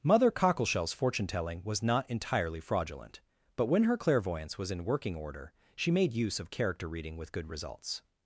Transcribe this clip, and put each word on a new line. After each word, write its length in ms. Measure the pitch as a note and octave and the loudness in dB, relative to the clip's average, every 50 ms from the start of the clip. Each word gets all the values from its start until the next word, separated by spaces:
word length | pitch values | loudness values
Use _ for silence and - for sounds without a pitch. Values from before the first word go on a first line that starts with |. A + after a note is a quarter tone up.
| - | 6
Mother 280 | D3 G3+ A3+ B3+ A#3 | 6 6 8 6 4
Cockleshell's 640 | - - F#3+ F#3 F3 - A#2+ - - F#2+ E2+ E2+ - | 4 4 4 4 4 2 0 0 0 0 -2 -2 -2
fortune 340 | - C3+ B2+ - - G#2 | 0 0 0 0 0 -4
telling 340 | F2+ - F2+ E2 E2+ E2 F2 F2 | -2 -2 -2 -2 -2 -6 -6 -6
was 200 | G#2+ G#2+ - A2+ | -4 -4 0 0
not 260 | A#2 A#2 C3 - - | 2 2 2 0 -2
entirely 500 | A#2+ A2 - - C3+ A2 F2 E2 D#2+ E2 | -6 -6 -2 0 0 0 0 0 -4 -8
fraudulent, 640 | - - A2+ F#2 E2+ F2 D2+ C2+ A1+ A1 - - _ _ _ _ _ _ _ | -4 0 0 0 0 -2 -8 -12 -14 -16 -18 -20 _ _ _ _ _ _ _
but 120 | - A#2+ | -2 2
when 160 | A2+ D#3+ G#3 A3+ | 4 4 4 4
her 140 | A3+ A#3+ | 4 2
clairvoyance 600 | A#3 - E3+ D3 A#2+ F#2+ F#2+ E2+ D#2 D#2 - - | 2 2 4 4 4 2 0 -2 -4 -6 -8 -8
was 140 | - G2 F#2 | -6 -4 -4
in 120 | F#2+ F2 F2 | -4 -4 -2
working 320 | G2+ C3+ - - G#2 E2+ | -2 -2 -2 -2 -4 -6
order 380 | D#2+ D#2 D2+ C#2 C#2+ C2+ - _ _ _ _ _ | -4 -6 -8 -10 -10 -14 -14 _ _ _ _ _
she 160 | - - E3+ | -4 0 2
made 200 | E3+ F#3 F#3+ C#3+ | 4 4 2 2
use 280 | A2+ A2+ A#2 G2+ - - | 2 0 0 0 0 -4
of 100 | F2 - | -8 -8
character 400 | - - A#2+ G2 F2+ - F#2 D#2+ | -2 0 0 0 0 -2 -6 -6
reading 280 | E2 E2 D2+ D#2+ D#2+ | -6 -6 -6 -8 -8
with 140 | D#2+ D#2+ - | -8 -10 -6
good 160 | - F#2 E2 | -6 -8 -6
results. 540 | D#2 E2 D2+ D#2 C#2 A#1 - - - - - _ _ _ _ _ | -6 -8 -8 -8 -10 -10 -10 -8 -8 -8 -8 _ _ _ _ _